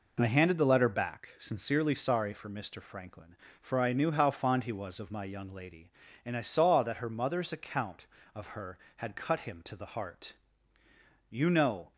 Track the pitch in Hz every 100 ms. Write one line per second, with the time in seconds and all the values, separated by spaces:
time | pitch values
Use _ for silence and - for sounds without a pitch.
0 | _ - 117 139 170 170 139 127 120 101
1 | 90 76 - - - 107 - 143 156 127
2 | - 120 104 101 104 101 - - - 101
3 | 92 - 82 87 - - - 131 123 123
4 | 160 151 143 - 131 127 120 101 98 92
5 | 98 107 98 98 95 95 92 82 87 _
6 | - - 120 120 113 - 170 156 113 -
7 | 117 113 131 175 175 156 - 143 104 85
8 | - - - 107 104 110 92 92 - -
9 | 117 101 - 160 - 85 - 98 101 117
10 | 95 - - - _ _ _ _ _ _
11 | _ _ _ 110 165 170 139 98 -